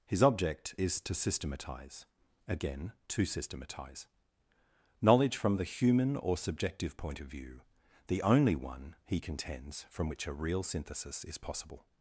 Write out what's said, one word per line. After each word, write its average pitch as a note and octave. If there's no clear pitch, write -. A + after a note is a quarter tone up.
His F#2+
object F#2
is F#2
to -
systematize C2+
(again D#2+
to G2+
systematize) C2+
knowledge A#2+
from G2+
the F#2+
human B2
or F2+
subjective F2
point D2
of C#2
view, B1+
the F#2
only A#2
one, C2
he F2+
contends, D2
from D#2+
which D2+
a D2
real D#2+
synthesis -
is D#2
possible. -